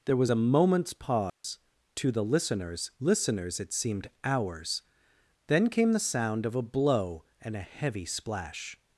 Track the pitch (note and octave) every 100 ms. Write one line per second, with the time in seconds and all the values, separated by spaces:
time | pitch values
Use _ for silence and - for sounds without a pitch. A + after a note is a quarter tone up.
0 | - C3 B2+ A#2 A#2 C#3+ F#3 F3+ E3+ -
1 | - A#2 F#2+ _ - - _ _ _ -
2 | C3+ A2+ G#2 D#3 - G#2 F2 E2+ - _
3 | C#3+ G#3+ - G#2 F2+ - G2 - A#2 G2+
4 | G#2 _ C3+ C3+ G2 E2 D#2+ - _ _
5 | _ _ _ _ - D3+ A#3 A#3 A3+ A3
6 | - B2+ A2+ A2 A2+ B2 A#2 C3 C#3+ B2
7 | F#2 E2+ _ _ A2+ G#2+ F2+ - D3 G2+
8 | E2+ - - G2+ D#2+ - - - _